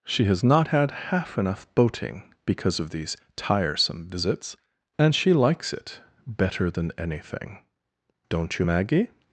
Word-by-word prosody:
She 120 - +1
has 95 -3 +1
not 150 +6 +6
had 145 -2 +3
half 180 +3 -4
enough 95 -1 -2
boating 120 -2 +1 0.2
because - - -1
of 80 -2 -5
these 80 -1 -6 0.2
tiresome 85 +1 0
visits, 90 -1 -3 0.4
and 155 0 +5
she 185 +5 +5
likes 160 +2 +2
it - - -11 0.2
better 95 -5 -1
than 85 -2 -4
anything. 80 -3 -9 0.7
Don't 85 -1 -3
you, 90 - +2
Maggie?" 95 - +2
95 Hz, 140 wpm, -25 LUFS, -, 0.7 s, not